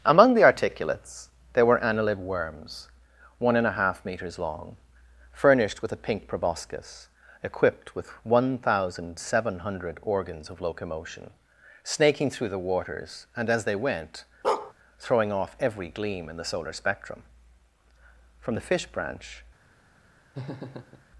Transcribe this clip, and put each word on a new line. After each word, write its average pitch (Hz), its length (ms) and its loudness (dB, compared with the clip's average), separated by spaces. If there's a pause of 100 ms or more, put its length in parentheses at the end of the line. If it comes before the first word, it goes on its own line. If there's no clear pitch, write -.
Among 226 300 10
the 220 100 8
articulates - 840 2 (240)
there 120 120 6
were 120 140 6
annelid 107 380 0
worms 87 720 -8 (500)
one 120 180 4
and 117 120 4
a 107 40 2
half 95 320 0
meters 90 360 -10
long, 80 360 -8 (560)
furnished 127 500 4
with 110 100 -6
a 110 100 -8
pink 104 260 -4
proboscis, - 800 -6 (360)
equipped - 520 0
with 90 120 -8 (160)
one 123 340 4
thousand 92 600 -2
seven 110 400 -2
hundred 90 420 -8
organs 90 480 -6
of 90 120 -14
locomotion, 82 680 -8 (540)
snaking 147 460 2
through - 180 -4
the 95 100 -4
waters, 90 680 -4 (100)
and 113 140 -2
as 113 160 0
they 104 100 0
went, 107 480 -6 (760)
throwing 110 320 2
off 95 280 -4
every 104 300 -4
gleam 95 400 -6
in 82 80 -12
the 85 60 -10
solar 80 300 -6
spectrum. - 480 -6 (1200)
From 117 140 -4
the 104 80 -4
fish - 260 -2
branch - 580 -10 (1700)